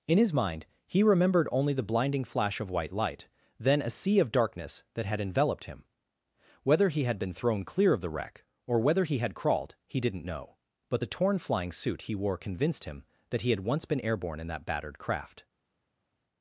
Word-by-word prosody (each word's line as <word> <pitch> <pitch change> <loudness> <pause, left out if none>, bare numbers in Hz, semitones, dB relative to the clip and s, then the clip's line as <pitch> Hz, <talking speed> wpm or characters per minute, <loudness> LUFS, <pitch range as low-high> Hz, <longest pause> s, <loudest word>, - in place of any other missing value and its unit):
In 165 +3 +5
his 225 -4 +5
mind, 95 - -1 0.2
he 195 +3 +4
remembered 180 -5 +6
only 140 +3 +2
the 130 -2 -1
blinding 125 +6 0
flash 105 -3 -1
of 105 -4 -6
white 85 -4 -2
light, - - -3 0.3
then 140 +2 +4
a 120 - -2
sea 195 - +3
of 155 - +4
darkness - - 0
that 115 - -3
had 105 +1 -2
enveloped 95 -4 0
him. - - -14 0.8
Whether 160 +8 +5
he 150 -4 -1
had 120 -4 -1
been 95 -2 -4
thrown 110 +1 0
clear 195 - +4
of 100 - -1
the 90 - -4
wreck, 80 -2 -8 0.2
or 120 -1 +3
whether 155 +11 +4
he 150 -6 -1
had 115 -7 -2
crawled, - - 0
he 135 - -2
didn't 95 -10 -2
know. 90 -3 -9 0.3
But - - -1
the - - -3
torn 190 +1 +1
flying 90 - -2
suit - - -1
he 110 - -5
wore 100 -2 -1
convinced 100 - -2
him 70 -3 -12 0.3
that - - -1
he 125 - +1
had 105 -4 +2
once 120 +11 -1
been 150 -5 -1
airborne 90 -9 -3
in 80 - -8
that 85 - -7
battered - - -5
craft. - - -6
120 Hz, 210 wpm, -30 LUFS, 95-150 Hz, 0.8 s, remembered